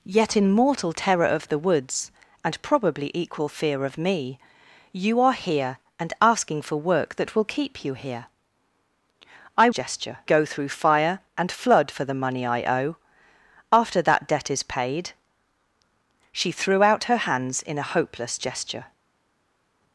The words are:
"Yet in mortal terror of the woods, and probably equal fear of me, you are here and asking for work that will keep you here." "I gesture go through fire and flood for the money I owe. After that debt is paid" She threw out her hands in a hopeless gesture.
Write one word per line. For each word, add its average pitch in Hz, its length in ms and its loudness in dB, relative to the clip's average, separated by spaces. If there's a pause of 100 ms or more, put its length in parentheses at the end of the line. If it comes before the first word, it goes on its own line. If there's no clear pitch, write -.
"Yet 214 300 2
in 196 160 6
mortal 226 420 2
terror 175 340 2
of 151 220 -2
the 151 100 -2
woods, 151 520 -2 (320)
and 160 200 -6
probably 170 500 0
equal 160 340 -4
fear 143 380 -2
of 135 140 -6
me, 156 400 -4 (520)
you 214 280 0
are 254 140 4
here 139 440 -2 (220)
and 165 200 -6
asking 196 440 2
for 156 140 -4
work 156 380 0
that - 200 -6
will 220 80 2
keep - 420 -6
you 139 80 -4
here." 123 320 -10 (1300)
"I 226 160 6
gesture - 540 -8
go 156 200 4
through 143 240 -6
fire 156 500 2 (160)
and 175 160 -2
flood 185 400 4
for - 140 -6
the 135 100 -4
money 131 320 -2
I 120 160 0 (100)
owe. 135 240 -2 (760)
After 220 300 4
that - 260 2
debt 147 200 0
is 139 140 -2
paid" 135 480 -4 (1200)
She - 200 -4
threw 190 320 2
out 214 200 2
her 240 120 2
hands 131 440 -4
in 151 160 -8
a 143 140 -6
hopeless 120 480 -2
gesture. - 480 -8 (1080)